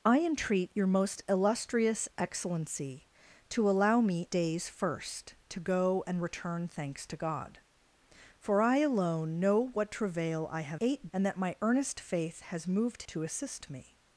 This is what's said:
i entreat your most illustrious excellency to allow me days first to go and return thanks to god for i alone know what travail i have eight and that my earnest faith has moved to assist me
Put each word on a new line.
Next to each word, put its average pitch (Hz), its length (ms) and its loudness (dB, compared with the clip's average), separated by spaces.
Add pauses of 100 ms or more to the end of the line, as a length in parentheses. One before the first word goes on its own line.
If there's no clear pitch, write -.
i 247 180 6
entreat 233 520 0
your 202 140 2
most 190 420 2
illustrious 220 880 2
excellency 160 880 -6 (420)
to 214 200 2
allow 208 320 6
me 180 300 0
days 170 360 0
first - 680 -6 (160)
to 190 100 -10
go 185 460 0
and 180 160 -2
return 170 440 -4
thanks 143 380 -10
to 160 120 -10
god 156 440 -6 (800)
for 202 220 2
i 247 160 4
alone 170 640 2
know 208 320 4
what 208 180 0
travail 165 600 -2
i 160 80 -4
have 151 200 -6
eight 240 340 -2
and 190 140 2
that 196 100 -2
my 185 240 -2
earnest 247 400 0
faith 165 400 -4
has - 260 -8
moved 214 420 -2
to 160 160 -6
assist - 480 -10
me - 260 -16 (180)